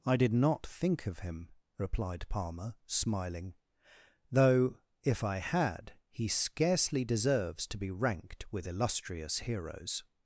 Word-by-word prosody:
"I 130 0 +3
did 125 -3 +3
not 145 +6 +3
think 170 -2 -2
of 95 -6 -7
him," 85 -1 -11 0.2
replied 90 -1 -6
Palmer, 100 +3 -7
smiling; 90 -4 0 0.8
"though, 130 -1 +5 0.2
if 130 -5 0
I 100 -2 -2
had, 90 - -2 0.2
he 115 - -5
scarcely 155 - +4
deserves 115 -5 +1
to - - -8
be 100 -1 -6
ranked 100 -2 -4
with - - -7
illustrious 90 -4 +1
heroes." 110 -8 -4
110 Hz, 130 wpm, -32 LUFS, 90-130 Hz, 0.8 s, though